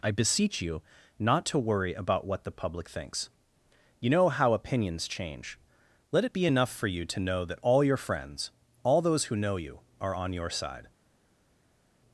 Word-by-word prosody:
I 105 - +2
beseech 120 - +3
you 80 -3 -5 0.4
not 145 +11 +3
to 155 - +2
worry 100 -7 0
about - - -1
what - - -4
the - - -7
public - - -7
thinks. - - -5 0.7
You 120 - 0
know 180 +5 +7
how 130 -7 +4
opinions 100 -8 -1
change.... 75 -9 -8 0.5
Let - - +5
it 255 - -2
be 185 -2 +2
enough 125 -7 +4
for 115 - -2
you 85 -4 -3
to 85 - -4
know 90 -1 -1
that 90 - -8
all 125 +3 +6
your 135 -2 +4
friends, 70 - -5 0.3
all - - +6
those 165 -4 +3
who 120 - -4
know 105 -2 -1
you, 80 -5 -10 0.2
are 95 0 -3
on 90 0 -4
your 85 -2 -5
side. - - -5
105 Hz, 185 wpm, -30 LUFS, 90-135 Hz, 0.7 s, know